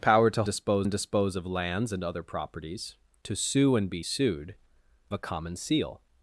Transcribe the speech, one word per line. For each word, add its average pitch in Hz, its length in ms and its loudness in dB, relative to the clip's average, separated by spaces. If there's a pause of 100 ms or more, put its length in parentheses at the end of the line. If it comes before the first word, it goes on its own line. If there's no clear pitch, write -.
Power 110 300 6
to 113 140 0
dispose 101 420 0
and 98 100 0
dispose 101 420 0
of 90 120 -6
lands 92 480 -2
and 90 100 -4
other 87 180 -4
properties; 80 720 -10 (280)
to 104 120 -4
sue 135 420 4
and 98 120 0
be 87 140 -6
sued; 87 540 -2 (560)
a 101 60 -4
common 85 380 -6
seal. 104 440 -2 (220)